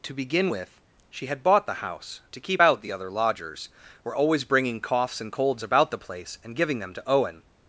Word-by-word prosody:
To 140 - -9
begin 165 +8 0
with, 90 - -7 0.3
she 130 - -9
had 140 -2 -6
bought 205 +2 +5
the - - -6
house, - - -9
to - - -13
keep 185 -2 +2
out 170 - +7
the - - -10
other 95 -1 -8
lodgers. 110 -1 -3 0.3
were - - -8
always 150 0 +3
bringing 125 -3 +1
coughs 125 -1 -1
and 110 -1 -9
colds 135 -4 -1
about 110 - +4
the - - -7
place 90 0 -11
and 115 +1 -14
giving 150 -8 0
them 95 -1 -10
to - - -11
Owen. 130 -12 +1
130 Hz, 220 wpm, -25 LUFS, 110-150 Hz, 0.3 s, out